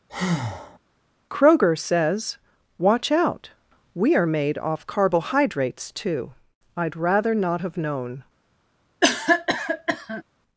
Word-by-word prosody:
Kroger 285 Hz, -, +6 dB
says 175 Hz, +7 st, -1 dB, 0.4 s
watch 225 Hz, -, +2 dB
out. 325 Hz, +3 st, 0 dB, 0.4 s
We 335 Hz, -, +3 dB
are 170 Hz, -, +3 dB
made 150 Hz, -2 st, -1 dB
off 155 Hz, 0 st, -5 dB
carbohydrates, 190 Hz, -, 0 dB
too. -, -, -5 dB, 0.4 s
I'd 165 Hz, -2 st, -3 dB
rather 200 Hz, +7 st, +1 dB
not 175 Hz, -4 st, -1 dB
have 180 Hz, -2 st, -7 dB
known. 135 Hz, -5 st, -5 dB
175 Hz, 85 wpm, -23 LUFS, 155-215 Hz, 0.4 s, Kroger